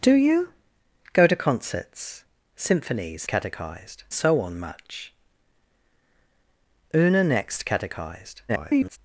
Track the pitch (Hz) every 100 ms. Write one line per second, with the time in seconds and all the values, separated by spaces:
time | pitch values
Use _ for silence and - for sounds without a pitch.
0 | 254 269 285 330 359 _ _ _ _ _
1 | - - 170 175 - 120 - 90 - -
2 | - - _ _ _ - - 180 - 120
3 | 82 80 - 107 101 - 80 82 - -
4 | _ - 160 156 90 87 85 - - -
5 | - _ _ _ _ _ _ _ _ _
6 | _ _ _ _ _ _ _ _ _ 160
7 | 175 190 180 117 - - - 107 98 -
8 | 80 85 - - - 113 78 285 269 -